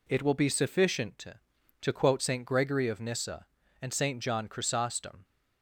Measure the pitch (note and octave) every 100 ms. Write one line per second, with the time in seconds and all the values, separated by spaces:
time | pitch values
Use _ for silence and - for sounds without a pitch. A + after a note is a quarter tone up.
0 | _ C3 C#3 C#3 C#3+ - C3 - F#3 -
1 | G#2+ - - - _ _ _ _ - -
2 | C#3+ C3 - B2+ B2 C3 C#3 C#3 B2 G#2+
3 | A2+ A#2+ - E2 - _ _ _ B2+ -
4 | C#3+ B2 B2+ A2+ G#2+ - A#2+ A#2+ A#2+ -
5 | - - - _ _ _